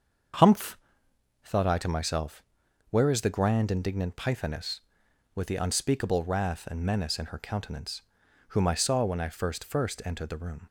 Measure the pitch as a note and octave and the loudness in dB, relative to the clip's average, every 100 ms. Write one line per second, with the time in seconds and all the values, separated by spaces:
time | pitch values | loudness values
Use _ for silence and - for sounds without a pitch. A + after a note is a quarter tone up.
0 | _ _ _ - F#3+ G3+ - - _ _ | _ _ _ 8 8 8 0 -14 _ _
1 | _ _ _ _ - G#2 F#2 E2+ F2+ D#2+ | _ _ _ _ -2 2 4 2 0 -2
2 | - E2 D#2 - _ _ _ _ _ G#2+ | -2 -4 -6 -12 _ _ _ _ _ 2
3 | C#3+ B2 G#2 F#2+ G2 A2+ G#2+ F#2 F#2+ G2 | 4 2 0 2 2 4 2 0 0 -2
4 | F2+ - - B2+ D#2 D2+ - - _ _ | -4 -4 -4 -2 -4 -6 -8 -12 _ _
5 | _ _ _ - F2+ F#2+ F2+ - - C3+ | _ _ _ -8 -4 -2 -2 -2 0 0
6 | G2 F2+ E2 F#2 F#2+ E2 - E2+ F2 G#2+ | 2 0 2 0 0 -2 -6 -4 0 0
7 | D#2+ - D#2 D2+ - G#2 - - - - | -2 -4 -6 -10 -6 -6 -4 -10 -8 -12
8 | _ _ _ _ _ G#2+ F#2 E2 - C3 | _ _ _ _ _ 2 2 2 0 2
9 | G#2+ F2 D#2+ - F2+ - - D3 A#2+ - | 0 -2 -4 -2 -4 -4 -4 -2 -2 -4
10 | F2+ E2+ D#2 D#2 E2+ D2 F2+ | -6 -6 -6 -8 -8 -10 -12